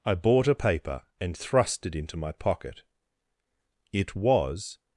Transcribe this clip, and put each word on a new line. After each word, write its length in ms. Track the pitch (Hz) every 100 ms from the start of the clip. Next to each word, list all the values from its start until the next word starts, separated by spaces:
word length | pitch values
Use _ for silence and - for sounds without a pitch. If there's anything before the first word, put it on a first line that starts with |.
I 120 | -
bought 320 | 92 113 127 131
a 80 |
paper 480 | 139 110 82 - 65 _ _
and 160 | 92 80
thrust 520 | - 131 - - 95
it 80 | 80
into 200 | 76 82
my 160 | 78
pocket. 520 | - 104 87 65 - _ _ _ _ _ _ _ _ _ _ _
It 220 | 101 95
was 640 | 95 110 127 67 82 - - _